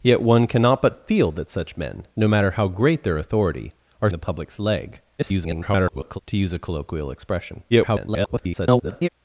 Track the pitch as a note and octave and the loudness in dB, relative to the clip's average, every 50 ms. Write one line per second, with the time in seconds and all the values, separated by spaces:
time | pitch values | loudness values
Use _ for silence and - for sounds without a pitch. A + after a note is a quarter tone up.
0 | - B2 A#2+ - A#2 A#2 A#2 A#2 A#2+ - - A#2 A#2 A#2+ C3+ - - B2 - - | 6 4 4 4 4 4 6 4 4 4 2 2 4 4 4 4 2 0 0 -2
1 | _ - G#3+ G#3 C3 E2 D2+ E2 D2 - - - D2+ - - - D#2+ A#1+ G1+ - | _ 0 2 2 2 2 0 -6 -8 -6 -6 -6 -6 -6 -8 -8 -8 -8 -8 -12
2 | - _ _ A2 A2 G#2+ G#2+ G#2 G2 F#2+ F2+ A2+ G#2+ F#2+ F2+ G2 A#2+ D3+ E3 - | -16 _ _ 0 2 4 4 4 4 2 2 0 -2 -2 0 2 2 2 2 2
3 | - G2 D#2+ D2+ - - A2 G#2+ G2+ E2+ D2 B1+ G#1 - _ _ _ _ _ _ | 0 -2 -2 -2 -2 -2 0 0 2 0 -2 -4 -10 -12 _ _ _ _ _ _
4 | - G#2 F2 E2 - - D#2+ E2 D#2 - - - G2+ G#2+ G#2+ D#2+ - F#2 - - | 0 0 0 0 -6 -6 -6 -6 -8 -12 -10 -6 -2 -2 -2 -2 -4 -10 -16 -20
5 | _ _ _ - - - G2 F#2+ E2 E2 E2 E2 E2+ - G2+ G2 F#2+ F2+ - C2+ | _ _ _ -6 -2 -2 -2 -2 -2 -4 -6 -6 -2 0 0 2 0 0 -2 -6
6 | - - - - _ - - G2+ G2 F2+ F2 E2 - - F2 D2 C#2+ - E2+ D#2 | -12 -10 -12 -14 _ -4 -2 -2 -2 -2 -4 -6 -6 -6 -6 -6 -6 -6 -8 -6
7 | D2 C2+ C2 - - - G2 F2 - - F2 - - _ A#2 A#2 - - A2+ - | -6 -8 -10 -12 -8 -6 -6 -6 -6 -10 -16 -18 -2 _ 4 4 4 4 0 -2
8 | - - G#2+ G2+ G2+ - - - - F#2 E2+ - F2+ E2 B2 B2 - - - - | -2 -4 -4 -4 -4 -4 -4 -6 -6 -6 -6 -2 2 2 2 2 2 -4 -6 -4
9 | - C#3 _ _ | -6 -6 _ _